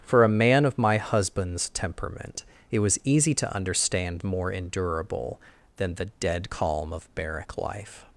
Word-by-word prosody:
For 120 Hz, -2 st, +6 dB
a 115 Hz, -, +6 dB
man 120 Hz, +6 st, +6 dB
of 135 Hz, -, 0 dB
my 110 Hz, 0 st, +4 dB
husband's 95 Hz, -5 st, -1 dB
temperament -, -, -7 dB, 0.3 s
it 110 Hz, -, +1 dB
was 105 Hz, -1 st, +4 dB
easy 150 Hz, +3 st, +5 dB
to 115 Hz, -, -1 dB
understand 90 Hz, -2 st, 0 dB
more 95 Hz, -1 st, -2 dB
endurable 90 Hz, -3 st, -5 dB, 0.4 s
than 90 Hz, -3 st, -3 dB
the -, -, -6 dB
dead 90 Hz, -1 st, -4 dB
calm 75 Hz, 0 st, -3 dB
of 80 Hz, -, -11 dB
barrack 80 Hz, -1 st, -7 dB
life. -, -, -8 dB
95 Hz, 155 wpm, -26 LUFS, 85-110 Hz, 0.4 s, For